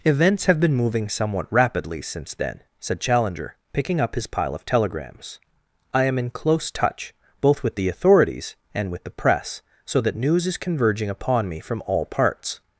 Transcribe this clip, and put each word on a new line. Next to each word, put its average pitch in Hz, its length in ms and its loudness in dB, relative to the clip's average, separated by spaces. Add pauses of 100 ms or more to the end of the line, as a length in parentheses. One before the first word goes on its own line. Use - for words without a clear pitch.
"Events 165 420 2
have 170 140 4
been 156 140 4
moving 117 360 0
somewhat 104 400 -2
rapidly 85 500 0
since - 340 -10
then," 60 280 -6 (180)
said - 220 -6
Challenger, 104 540 0 (180)
picking 165 260 -2
up 120 140 0
his - 140 -4
pile 71 260 -2
of 78 120 -10
telegrams. 85 720 -4 (540)
"I 131 100 2
am 131 160 0
in 123 100 -4
close 156 420 0
touch - 440 -4 (260)
both 143 220 4
with 117 120 -2
the 95 140 0
authorities 110 680 2 (200)
and 98 160 -4
with - 120 -8
the - 80 -10
press, - 500 -2 (240)
so - 160 0
that 107 160 0
news 160 320 0
is 180 100 -4
converging 110 520 0
upon 113 380 0
me 80 120 -6
from 113 260 -8
all 87 200 0
parts. - 540 -2 (200)